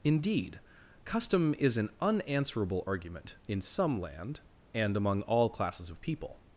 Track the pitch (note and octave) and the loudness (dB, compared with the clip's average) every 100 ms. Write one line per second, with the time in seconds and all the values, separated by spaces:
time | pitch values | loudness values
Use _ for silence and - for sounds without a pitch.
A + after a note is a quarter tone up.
0 | D3 D#3 F#3 F3 F2+ - - - - - | 4 2 2 0 -2 -10 -20 -20 -20 -18
1 | - A#3 - F#3 D#3 C#3+ C#3 A2+ G#2+ - | -4 -4 2 4 4 4 2 2 -2 0
2 | F#3 G#3+ - C#3+ C#3 A2+ F#2+ F#2 F#2 G2 | 0 0 0 0 0 0 0 0 -2 -4
3 | E2+ E2+ - - - G2 - - F3 A2+ | -4 -12 -14 -16 -4 -4 -2 0 2 0
4 | E2+ D2 G2 D3+ - - - A2+ G#2+ G2+ | -4 -8 -10 -10 -14 -20 -8 -2 0 2
5 | G2+ G2 - A#2 A2+ - F2+ - F2 D#2+ | 2 0 2 4 4 2 -4 -4 -10 -8
6 | - D#3 C2+ B1+ - | -6 -4 -6 -12 -20